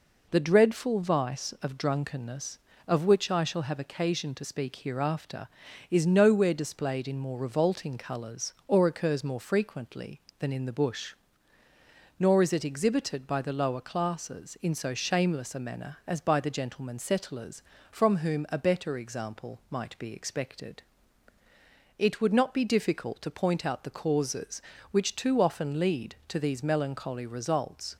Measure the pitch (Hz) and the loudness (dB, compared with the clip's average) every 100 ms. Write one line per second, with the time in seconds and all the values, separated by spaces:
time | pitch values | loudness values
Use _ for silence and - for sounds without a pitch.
0 | _ _ _ 170 151 196 220 - 247 220 | _ _ _ 0 6 8 8 4 -2 -2
1 | 180 156 127 135 - - 139 135 151 139 | 2 2 2 -4 -8 -8 -8 -2 0 0
2 | 139 139 120 135 - - _ - - 170 | -2 -6 -8 -10 -12 -14 _ -20 0 2
3 | 180 196 - 180 160 175 139 143 139 - | 6 4 4 0 0 -2 -4 -6 -8 -2
4 | 170 170 147 131 - - 135 - 143 127 | 0 0 -4 -8 -8 -6 -6 -6 -6 -2
5 | 147 160 - - 113 _ - - - 175 | -2 -2 -8 -12 -12 _ -20 -20 0 2
6 | 160 185 214 208 185 151 151 - 143 131 | 6 8 8 8 4 2 -4 -4 -2 -2
7 | 131 135 135 123 127 131 170 190 151 123 | -4 -6 -6 -4 -2 4 2 2 -6 -8
8 | - 123 113 117 - _ - 196 175 - | -8 -8 -8 -10 -10 _ 4 6 6 2
9 | 165 143 143 123 - 202 214 143 117 - | 0 0 -2 -6 0 0 0 -8 -12 -12
10 | 123 143 _ _ 143 131 127 120 143 - | -12 -14 _ _ -4 -2 -4 0 0 0
11 | - - _ _ _ _ _ _ _ - | -12 -14 _ _ _ _ _ _ _ -20
12 | _ _ 185 190 180 170 147 139 214 269 | _ _ 4 6 4 2 -4 0 0 0
13 | - 139 131 139 135 139 139 127 - 175 | -2 -8 -4 -4 -2 -2 -2 -2 -6 -2
14 | 175 165 - 90 - - 175 151 135 127 | -2 -4 -10 -14 -14 -6 -4 -2 -4 -4
15 | - 180 180 151 - 135 123 120 127 147 | 0 2 2 0 -6 -8 -8 -8 -10 -12
16 | - 165 - 151 143 143 127 - 131 120 | -6 -2 2 2 2 -4 -6 -6 -10 -10
17 | - 190 - 127 110 - _ - - - | -2 -2 -2 -12 -12 -16 _ -20 -20 2
18 | 220 190 165 151 151 151 185 180 - 131 | 2 4 0 -2 -2 0 2 2 -2 -8
19 | 117 120 110 107 120 117 _ 135 117 - | -6 -6 -6 -8 -12 -14 _ -8 -8 -10
20 | 117 113 - - 131 - - - _ _ | -12 -10 -8 -6 -8 -10 -16 -16 _ _
21 | _ _ _ _ _ _ _ _ _ - | _ _ _ _ _ _ _ _ _ 0
22 | 208 - 214 226 262 269 226 220 - 160 | 0 2 2 4 2 0 2 2 2 -2
23 | 120 - 156 - 180 170 156 123 - - | -6 -8 -10 -2 0 0 -2 -6 -8 -6
24 | 160 147 135 90 - - - - - 202 | 0 0 0 -6 -10 -14 -18 -20 -2 0
25 | 196 - 262 262 170 - 151 147 185 147 | 0 -4 0 4 2 2 -4 0 0 -2
26 | 110 - - 165 147 131 151 151 139 135 | -6 -14 -8 -4 -2 -2 0 0 -2 -6
27 | 139 123 120 120 120 156 120 - - | -8 -8 -8 -6 0 0 -2 -10 -12